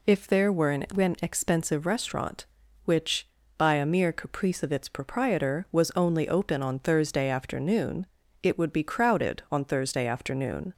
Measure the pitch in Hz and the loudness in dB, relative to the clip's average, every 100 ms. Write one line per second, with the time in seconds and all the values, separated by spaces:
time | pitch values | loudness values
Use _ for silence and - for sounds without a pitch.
0 | - 202 - 196 202 180 147 143 - 196 | 4 2 4 2 4 2 2 0 -2 0
1 | 185 165 170 - - 170 - 151 165 226 | 0 0 -4 -4 0 0 2 -2 0 -2
2 | - - - - - _ _ _ - 160 | -2 -6 -6 -8 -18 _ _ _ 0 0
3 | 160 - - _ _ - 156 147 143 180 | 0 -6 -6 _ _ 0 2 4 2 2
4 | 175 - - - 190 - 147 139 - - | 0 -2 -10 -4 -2 -2 -2 -4 -4 -10
5 | 139 - 262 170 139 147 196 165 165 185 | -6 -2 0 0 0 -2 0 2 2 2
6 | 175 160 - 175 202 147 135 131 - 160 | 2 2 2 0 0 -2 -2 -2 2 2
7 | 151 147 135 131 - 135 143 220 135 - | 2 0 0 -2 -4 -4 0 0 0 -4
8 | 190 _ _ _ 185 - 165 156 151 - | -8 _ _ _ -2 0 0 -2 -4 0
9 | 240 190 95 - - 147 139 139 135 135 | 2 4 0 -4 -4 -4 0 -2 -2 -2
10 | 120 120 - 135 127 73 185 | -2 -4 -4 -4 -2 -4 -6